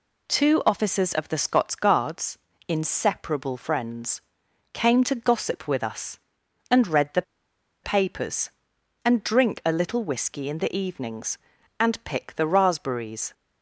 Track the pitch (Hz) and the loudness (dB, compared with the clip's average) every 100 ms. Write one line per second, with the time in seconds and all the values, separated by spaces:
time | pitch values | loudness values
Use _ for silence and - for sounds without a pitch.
0 | _ _ - - 294 311 - 202 208 - | _ _ -6 2 4 4 4 2 -2 0
1 | 185 - - 151 - 151 - - 208 147 | 0 -2 -4 -4 2 0 0 0 2 2
2 | 123 170 - - _ _ - 156 160 - | 0 -6 -10 -12 _ _ -4 -4 -2 0
3 | 214 - - 147 135 127 - 147 117 117 | 0 0 -4 -4 -2 -6 -2 -2 -2 -8
4 | 117 - _ _ _ _ _ - 233 247 | -8 -10 _ _ _ _ _ 0 2 4
5 | 254 247 - 240 - - - 135 110 - | 2 0 0 0 -2 -6 -4 -2 -4 -8
6 | - - _ _ _ _ _ 254 196 156 | -14 -16 _ _ _ _ _ 2 4 2
7 | 147 - - _ _ _ _ _ - 202 | 2 0 -4 _ _ _ _ _ -2 0
8 | 190 - 101 - - _ _ _ _ _ | 0 -2 -6 -4 -8 _ _ _ _ _
9 | 240 240 - 226 247 - 165 165 175 240 | 0 0 2 2 2 0 -2 0 0 -2
10 | 190 127 - 151 139 156 190 196 190 - | -2 -4 -4 -6 -6 -4 -2 -2 -4 -6
11 | 120 113 - - _ _ _ _ 226 220 | -8 -6 -8 -10 _ _ _ _ -2 -2
12 | - 143 - - 156 190 190 160 139 123 | -6 -8 -6 -4 2 4 4 0 -4 -6
13 | 110 110 - _ _ _ | -6 -10 -12 _ _ _